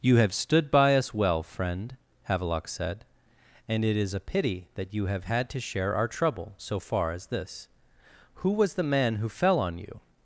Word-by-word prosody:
"You 125 0 +7
have 110 -5 +5
stood 155 +5 +2
by 140 -1 +8
us 135 -1 +1
well, 95 -7 +2
friend," 90 +8 -6 0.3
Havelok 85 -4 -1
said, - - -5 0.6
"and 110 0 0
it 110 -1 +2
is 100 -2 -1
a - - -2
pity 95 - -2
that 95 +1 -8
you 105 -2 -2
have 95 -1 -3
had 120 +5 0
to 130 - -5
share 100 -4 -2
our 110 +2 +2
trouble 120 -6 -2
so - - -5
far 80 -1 -1
as 90 +3 -9
this. - - -7 0.7
Who 185 - 0
was 210 -2 +3
the 185 -3 -1
man 135 -7 +2
who 110 +2 -3
fell 180 - +3
on 85 -7 -2
you?" 90 - -13
110 Hz, 200 wpm, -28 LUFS, 95-135 Hz, 0.7 s, by